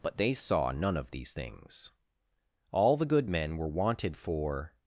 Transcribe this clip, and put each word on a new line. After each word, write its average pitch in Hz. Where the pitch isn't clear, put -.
But -
they 110
saw 78
none 85
of 67
these 65
things. -
All 120
the 156
good 143
men 80
were 80
wanted 90
for 76